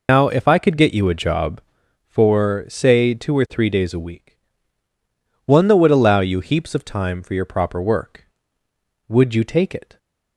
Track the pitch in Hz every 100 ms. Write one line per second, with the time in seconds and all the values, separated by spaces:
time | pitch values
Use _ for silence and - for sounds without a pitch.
0 | - 131 139 127 143 170 208 151 151 107
1 | 95 85 87 82 80 - _ _ _ _
2 | _ - 107 104 104 101 - - 131 120
3 | 120 117 - 143 127 - 110 101 90 87
4 | 85 85 _ _ _ _ _ _ _ _
5 | _ _ _ _ - 147 196 202 165 143
6 | 110 101 95 92 - 156 - 143 - 104
7 | 92 90 - 95 92 98 87 90 95 104
8 | - - _ _ _ _ _ _ _ _
9 | _ 113 131 110 113 160 190 - - _
10 | _ _ _